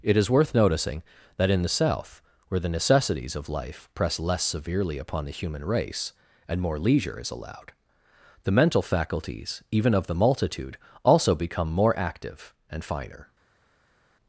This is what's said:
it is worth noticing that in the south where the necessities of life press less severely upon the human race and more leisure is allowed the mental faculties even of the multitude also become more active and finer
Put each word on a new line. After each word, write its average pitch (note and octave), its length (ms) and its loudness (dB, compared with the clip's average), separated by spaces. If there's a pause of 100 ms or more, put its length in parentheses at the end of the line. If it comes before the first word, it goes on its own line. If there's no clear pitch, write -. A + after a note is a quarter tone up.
it G#2 140 4
is G#2+ 140 2
worth D3 240 4
noticing F2 480 4 (340)
that F#2+ 140 4
in F#2+ 100 4
the F2 80 0
south - 520 -2 (280)
where F#2 100 0
the F2 100 -2
necessities E2 680 0
of D2+ 140 -8
life C#2 440 -8
press - 260 -2
less E2+ 240 -2
severely E2+ 540 -2
upon D2+ 280 -6
the C#2 60 -10
human D2+ 320 -8
race F#2 500 -4 (340)
and F2+ 120 -2
more E2 200 -2
leisure G#2+ 400 0
is - 120 -8
allowed - 400 -14 (720)
the F#2+ 80 0
mental A#2 300 4
faculties - 800 -4 (100)
even A2 220 2
of G2 140 2
the E2+ 80 -4
multitude F2 600 0 (260)
also B2+ 320 6
become E2 360 -4
more G2+ 260 2
active - 560 -8 (160)
and D#2+ 140 -8
finer - 480 -10 (1000)